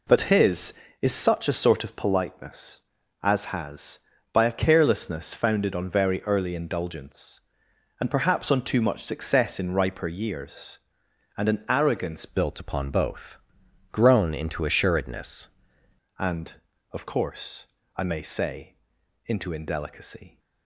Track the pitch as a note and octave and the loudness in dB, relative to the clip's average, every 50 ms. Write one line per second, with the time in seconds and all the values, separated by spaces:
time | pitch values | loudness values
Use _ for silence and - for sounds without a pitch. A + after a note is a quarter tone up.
0 | _ - B2+ - - - G3 G3 C3+ G2+ F2+ - - - - - - - _ _ | _ 4 4 4 6 2 6 6 6 6 6 4 2 2 0 -4 -20 -20 _ _
1 | - C3 - - - A3+ A3 - - - C3+ - - B2 G#2+ - - G#2 - - | 2 4 4 6 6 4 4 2 0 0 0 4 4 4 4 4 0 -8 -8 -4
2 | - G2+ F#2+ F#2 F#2 E2 - - C2 C#2 - - - - - - _ _ _ _ | -2 0 2 2 0 -2 -6 -14 -18 -14 -10 -8 -8 -8 -10 -12 _ _ _ _
3 | _ _ _ _ - G2 G#2 G2+ - - - F2 D#2 D2 D2 D2 - - - - | _ _ _ _ 0 2 2 2 0 -2 -4 -6 -8 -8 -8 -6 -4 -4 -6 -8
4 | _ _ _ _ _ _ _ A2 A2+ A#2+ - - - D#3+ D#3 E3 D#3 B2+ G#2 - | _ _ _ _ _ _ _ 2 2 2 0 0 2 4 6 6 6 4 2 0
5 | - - E2+ D#2+ - - - - - A2 G#2+ G#2 G2+ G2 F2+ F2+ F#2 F#2 F2 G2+ | 0 -4 -4 -6 -4 -6 -4 0 0 0 0 0 0 -2 -2 -4 -6 0 0 2
6 | F#2+ F#2+ F#2 F#2+ - G#2 G2+ G2 F#2 F2+ F2 E2+ E2+ D#2+ F2+ E2+ F2 F2 D#2 D2+ | 2 2 0 -2 0 0 0 0 0 -2 -4 -6 -4 -4 -4 -4 -4 -4 -6 -10
7 | C2+ C#2+ - - - - - - _ _ _ _ _ _ _ _ _ _ _ _ | -12 -14 -16 -14 -14 -14 -14 -16 _ _ _ _ _ _ _ _ _ _ _ _
8 | G2+ - - C3+ - F3+ F3+ - - - C#3 C3 - - - B2 A2 G#2+ - - | -4 -2 0 0 0 0 0 0 0 0 0 2 2 0 0 2 2 0 -2 -2
9 | - - A2+ - - - - C3 A#2 - - - F#2 F2+ F2+ F#2+ F#2+ F#2+ F#2+ - | -6 -6 -4 0 2 4 4 4 2 2 0 -2 -2 0 0 2 0 0 -2 -4
10 | - E2+ E2+ F#2 A2 A2+ E2 C#2+ C#2 - - - - - - - _ _ _ _ | -6 -6 -4 -4 -4 -4 -4 -6 -10 -12 -12 -12 -12 -12 -14 -16 _ _ _ _
11 | _ _ _ _ _ _ _ - G#2+ G#2+ G#2+ G#2 - - B2+ C#3 D3+ D3 A#2+ - | _ _ _ _ _ _ _ -2 0 0 0 0 -2 -2 0 2 2 0 0 0
12 | - E2 D#2+ D2+ - - - F#2+ F2 D2 - - - - - C#2+ C#2 C#2 - F#2+ | -4 -8 -6 -8 -10 -4 -2 -2 -2 -2 -2 -8 -8 -6 -4 -4 -4 -2 0 0
13 | D#2 A1+ - - - - - _ _ _ _ _ _ _ _ _ _ _ - G#2 | 0 0 -4 -10 -18 -20 -20 _ _ _ _ _ _ _ _ _ _ _ 0 4
14 | A2+ B2+ C3 A2 F#2 D#2+ D2+ C2+ D#2 D#2 - - D#2+ D2+ - - - F#2+ E2+ D2+ | 6 6 6 6 4 0 -2 -4 -4 -6 -4 -2 -2 0 0 2 2 2 2 0
15 | C2 B1+ A#1+ - - - - - - _ _ _ _ _ _ _ _ _ _ _ | -2 -4 -10 -6 -6 -6 -6 -6 -8 _ _ _ _ _ _ _ _ _ _ _
16 | _ _ _ - F#2+ F#2 F2 E2 D#2+ - - - _ _ _ _ _ _ - F2+ | _ _ _ -4 -2 -2 -2 -4 -8 -10 -14 -20 _ _ _ _ _ _ -12 -12
17 | - - - C3+ G2+ C#2+ - - - - - - - _ _ _ _ _ _ - | -12 -4 -2 -2 -2 -2 -4 -8 -10 -10 -10 -12 -14 _ _ _ _ _ _ -6
18 | F#2 F2+ E2+ D#2 D#2 - - - F#2+ D#2 C2+ D2+ D#2 - _ _ _ _ _ _ | -4 -4 -4 -2 0 2 2 2 2 -2 -4 -10 -14 -18 _ _ _ _ _ _
19 | _ _ _ _ _ - A#2 G2 - F2+ E2 D#2 D#2+ D#2+ E2 D2+ D2 D2 - - | _ _ _ _ _ -4 -4 -4 -2 -4 -6 -6 -4 -4 -4 -4 -4 -8 -10 -10
20 | - - - - - E2+ _ _ _ _ _ _ _ | -10 -10 -10 -10 -14 -20 _ _ _ _ _ _ _